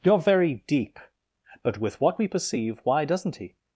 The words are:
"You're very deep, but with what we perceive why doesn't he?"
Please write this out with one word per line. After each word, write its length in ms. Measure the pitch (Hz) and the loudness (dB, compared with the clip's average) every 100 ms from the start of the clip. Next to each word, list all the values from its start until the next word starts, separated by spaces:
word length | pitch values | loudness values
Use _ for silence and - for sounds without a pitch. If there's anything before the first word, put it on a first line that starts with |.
"You're 160 | 180 202 | 4 4
very 440 | 160 190 175 123 | 4 4 2 -2
deep, 340 | - 147 107 - - _ _ _ _ - | -2 -2 -2 -10 -20 _ _ _ _ -4
but 160 | 120 104 | -4 -2
with 240 | 107 - | -6 0
what 200 | 156 - | -2 0
we 100 | 202 | -2
perceive 540 | 185 - 110 110 110 | -2 -4 -4 -4 -4
why 220 | - 143 | -2 -2
doesn't 320 | 151 180 185 - | 0 -4 -4 -8
he?" 180 | 92 _ _ | -16 _ _